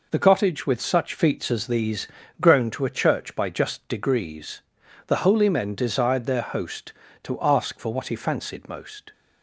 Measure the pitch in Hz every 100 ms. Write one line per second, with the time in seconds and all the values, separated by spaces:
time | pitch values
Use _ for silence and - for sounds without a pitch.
0 | _ - 190 190 196 156 - - - 175
1 | - - 160 - - 117 113 120 110 107
2 | - - - - 165 139 117 - 135 -
3 | 165 104 - - 98 87 135 - _ 104
4 | 135 123 82 78 - - _ _ _ -
5 | _ 131 180 220 208 151 104 101 123 -
6 | 120 131 120 127 - 113 85 - - -
7 | - _ - 127 147 139 - - 113 123
8 | - 117 - 135 - 76 - 78 - -
9 | - _ _ _